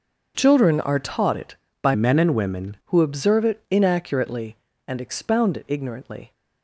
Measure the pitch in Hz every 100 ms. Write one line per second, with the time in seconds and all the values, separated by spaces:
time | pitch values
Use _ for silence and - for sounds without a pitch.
0 | _ _ _ - 269 285 190 151 - 143
1 | - - 190 - - - _ _ 139 120
2 | 117 147 170 120 98 92 95 101 _ 175
3 | 156 139 196 220 226 - _ 202 190 175
4 | 170 135 - 120 110 - _ _ - 127
5 | 123 - - 226 220 127 - 147 135 113
6 | - - 113 _ _ _